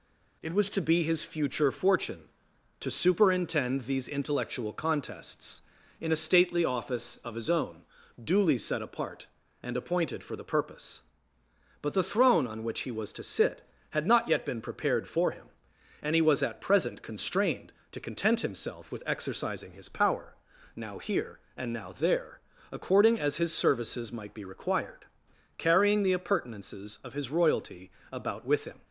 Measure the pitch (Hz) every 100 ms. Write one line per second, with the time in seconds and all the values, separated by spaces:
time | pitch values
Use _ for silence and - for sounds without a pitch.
0 | _ _ _ _ 160 180 196 196 147 170
1 | 156 165 - 156 143 - 143 - 185 190
2 | - 90 - _ _ _ _ _ 131 -
3 | 180 180 202 185 175 156 123 135 120 135
4 | - 139 135 143 117 - 107 - 160 151
5 | - 87 - - - - _ _ - _
6 | 160 160 - 180 180 175 156 123 - 120
7 | - - 123 113 113 170 104 82 - -
8 | - - 113 196 185 127 - 120 110 -
9 | 120 90 - _ _ _ 123 123 - 180
10 | 160 110 - 113 - 151 - 78 - -
11 | _ _ _ _ _ _ _ _ 147 190
12 | 170 214 254 190 120 110 113 107 131 110
13 | 107 - 107 - 208 - _ _ _ 156
14 | 160 233 156 147 - 120 113 110 143 120
15 | 92 160 175 - - _ _ _ _ -
16 | 147 165 156 135 127 - - 196 127 104
17 | - 107 - 190 202 117 - _ _ 120
18 | - 110 208 233 113 95 - 85 - 123
19 | 151 147 - 117 123 101 92 90 - -
20 | 202 107 - - _ _ - - 110 101
21 | - 190 90 - _ - 123 117 92 92
22 | 165 139 78 - _ _ - 135 - 196
23 | 220 226 147 143 170 - 165 120 117 123
24 | 117 117 104 - 95 - - 185 107 -
25 | - _ _ _ _ - 165 175 202 208
26 | 190 185 - 190 123 107 - 101 104 -
27 | 123 135 123 160 165 120 - 90 95 _
28 | - 127 113 104 123 143 - - _